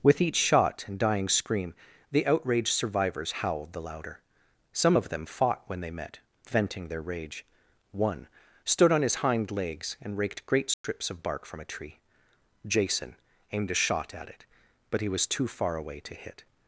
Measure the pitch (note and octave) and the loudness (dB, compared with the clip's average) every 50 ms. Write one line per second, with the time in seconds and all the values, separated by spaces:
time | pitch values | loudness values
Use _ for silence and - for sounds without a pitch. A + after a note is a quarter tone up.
0 | - C#3 C#3+ - F3 E3 D3+ - - - D#3 C3+ G2 D#2 - - - - G2 F#2+ | 8 6 6 6 2 0 2 0 2 6 6 6 6 4 -2 -6 -10 -8 -4 0
1 | A2+ A2 G#2+ G2 F#2+ F#2+ - - - - A#2 G2+ F#2 E2+ - _ - - - - | 0 2 2 2 2 2 0 0 2 0 -2 -2 -2 -6 -10 _ -20 -20 -20 -20
2 | _ _ C#3 D3 D#3 C#3+ D3 D#3+ - B2+ A#2+ A#2+ A2 - - - - A2 G2 G2+ | _ _ 0 0 2 4 2 2 2 2 0 2 2 0 0 0 -2 0 0 0
3 | F#2+ F#2 - D#2 D#2+ - - - - G2 E2 D2+ D2+ E2 F2 E2 D#2+ D#2+ D#2 D#2+ | 0 0 0 -4 -6 -6 -4 -4 -2 -2 -2 -4 -6 -8 -10 -10 -8 -8 -10 -10
4 | D#2 E2+ - - _ _ _ _ _ _ _ _ _ _ _ - - E3 F3+ B2 | -12 -12 -14 -16 _ _ _ _ _ _ _ _ _ _ _ 2 4 6 6 6
5 | G2 - - D#2+ D#2+ - - - C3+ B2 - - _ - F#2+ F2+ F2 E2 E2+ E2 | 2 0 -6 -6 -6 -8 0 2 2 2 2 -2 _ -8 -8 -6 -6 -6 -6 -8
6 | D2 - - - _ _ _ _ - - - A2+ G#2 F#2+ - F#2+ F2 D#2 E2 D#2+ | -8 -10 -12 -20 _ _ _ _ -14 0 2 2 2 2 -2 -8 -8 -6 -6 -6
7 | D#2 F2 F2 E2+ D#2+ D2+ - - - _ _ _ _ _ _ _ _ _ - G2 | -4 -6 -6 -6 -6 -8 -12 -14 -16 _ _ _ _ _ _ _ _ _ -2 0
8 | G#2+ G#2 E2+ C2 - - _ - _ _ _ _ _ - - - F3 E3 E3 D3+ | 0 0 0 -4 -10 -16 _ -20 _ _ _ _ _ -4 6 6 8 8 8 6
9 | C#3+ A#2 - - - C3+ A#2+ A2+ G#2+ - G#2 G2+ F#2 E2+ D#2+ D#2+ - - - _ | 4 2 0 2 2 2 2 2 0 0 -2 -2 -2 -2 -4 -8 -10 -12 -12 _
10 | - G#2 G2+ G2 G#2 G2 - - _ - C3 C3+ C3+ - - _ - - - - | -8 -6 -2 -2 -2 -2 -4 -10 _ 2 2 2 2 0 -4 _ -4 -8 -8 -6
11 | - - G2+ F2 - F2 D2+ C2+ - - - D#2 D#2 - - - D#2 D2+ - _ | -6 -8 -8 -6 -4 -4 -4 -4 -8 -12 -12 -12 -10 -12 -10 -12 -12 -14 -14 _
12 | _ _ _ _ _ _ _ _ _ _ _ _ - G#2+ A2+ A2 G2+ F#2 - - | _ _ _ _ _ _ _ _ _ _ _ _ -6 0 2 2 2 2 0 -4
13 | C#2 B1 - _ _ _ _ _ _ _ - G#2 G#2 F2 F2+ - - - F2+ D#2+ | -4 -8 -14 _ _ _ _ _ _ _ -2 -2 -2 0 0 0 2 2 0 -2
14 | D2+ - - D#2+ D2 - - _ - _ _ _ _ _ _ _ _ _ - A2 | -2 -6 -10 -14 -14 -14 -16 _ -20 _ _ _ _ _ _ _ _ _ -2 -2
15 | G#2+ G#2 F#2 F2+ - - - - C3 A2+ - - G#2 F2+ E2 D#2+ D2+ D2+ D2 C#2+ | 0 0 0 0 0 -2 0 -2 -2 -4 -2 -2 -2 -2 0 -4 -6 -8 -10 -12
16 | _ - D#2+ - - - - - - _ _ _ _ | _ -14 -16 -14 -14 -16 -16 -18 -20 _ _ _ _